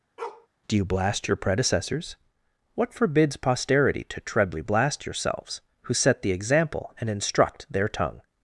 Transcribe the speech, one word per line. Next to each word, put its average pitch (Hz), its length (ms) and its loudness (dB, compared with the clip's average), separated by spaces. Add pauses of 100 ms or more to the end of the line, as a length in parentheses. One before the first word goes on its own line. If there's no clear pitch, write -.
(680)
Do 107 100 0
you 98 80 2
blast 95 420 -2
your 101 100 0
predecessors? - 800 -2 (580)
What - 180 -2
forbids 156 440 2
Posterity 127 720 2
to - 120 -10
trebly 87 400 0
blast 113 440 0
yourselves - 560 -6 (220)
Who - 100 -4
set - 300 2
the 101 80 0
example 127 680 0
and 110 100 -4
instruct - 640 0
their 98 160 0
tongue? 58 340 -4 (220)